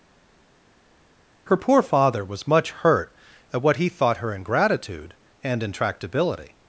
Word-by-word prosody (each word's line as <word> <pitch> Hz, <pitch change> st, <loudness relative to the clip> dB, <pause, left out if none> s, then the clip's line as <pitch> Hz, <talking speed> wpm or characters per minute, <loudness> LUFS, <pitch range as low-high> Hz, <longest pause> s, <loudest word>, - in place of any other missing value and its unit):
Her 190 Hz, -, +4 dB
poor 265 Hz, +7 st, +5 dB
father 135 Hz, -, +2 dB
was 100 Hz, 0 st, -10 dB
much 160 Hz, +2 st, +3 dB
hurt -, -, +1 dB, 0.4 s
at 125 Hz, -, -2 dB
what 150 Hz, -1 st, +3 dB
he 175 Hz, +3 st, +1 dB
thought 140 Hz, -10 st, 0 dB
her 115 Hz, -3 st, -6 dB
ingratitude 95 Hz, -2 st, -2 dB, 0.3 s
and 125 Hz, -4 st, -3 dB
intractability. 100 Hz, -5 st, -4 dB
135 Hz, 125 wpm, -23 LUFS, 110-165 Hz, 0.4 s, poor